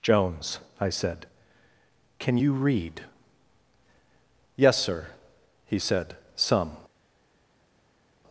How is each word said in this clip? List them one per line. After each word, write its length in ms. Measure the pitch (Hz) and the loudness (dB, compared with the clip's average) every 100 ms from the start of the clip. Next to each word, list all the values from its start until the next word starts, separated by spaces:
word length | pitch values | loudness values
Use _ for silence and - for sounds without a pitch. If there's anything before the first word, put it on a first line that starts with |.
"Jones," 580 | - 107 92 82 - - - - | 4 4 2 -4 -10 -12 -16 -6
I 100 | 98 | -4
said, 380 | - 92 80 - _ _ _ _ _ _ _ _ _ | -2 -6 -6 -16 _ _ _ _ _ _ _ _ _
"can 200 | - | -2
you 180 | 123 143 | 2 2
read?" 520 | 135 139 120 82 78 - _ _ _ _ _ _ _ _ _ _ _ _ _ _ | 0 0 0 -4 -12 -20 _ _ _ _ _ _ _ _ _ _ _ _ _ _
"Yes, 220 | - 135 - | 6 6 6
sir," 320 | - 82 - - - _ _ _ _ | -4 -6 -8 -20 -20 _ _ _ _
he 120 | 101 | -4
said, 360 | - 95 80 - - | 0 -2 -2 -16 -20
"some." 440 | - - 110 80 76 - _ _ _ _ _ _ _ _ _ _ _ _ _ - | -6 0 2 0 -10 -20 _ _ _ _ _ _ _ _ _ _ _ _ _ -20